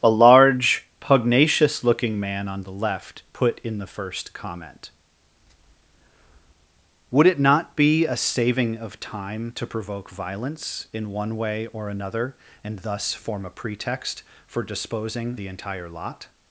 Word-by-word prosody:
A 115 - +8
large, 125 +3 +8
pugnacious 140 +4 +4
looking 120 -3 +1
man 100 0 -4
on 95 0 -7
the 95 - -14
left 105 +3 -5
put 120 -1 0
in 110 -2 -5
the 100 - -7
first 95 -1 -8
comment. 85 -4 -12 2.2
"Would 150 +7 +6
it 185 -6 +5
not 140 +4 +4
be 155 +2 +5
a 130 -6 -2
saving 120 -1 +1
of 115 -3 -12
time 110 +3 -8
to 120 - -6
provoke 100 -4 -8
violence, 110 - -7
in 110 -2 -6
one 105 +2 -5
way 110 0 -3
or 110 -3 -9
another, 115 +6 -5 0.3
and 105 -1 -8
thus 105 0 -3
form 100 -4 -7
a 90 - -10
pretext 105 +1 -6 0.2
for - - -4
disposing 115 +2 -5
the 100 -4 -9
entire 95 -1 -9
lot?" 85 -1 -11
110 Hz, 140 wpm, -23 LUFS, 100-125 Hz, 2.2 s, A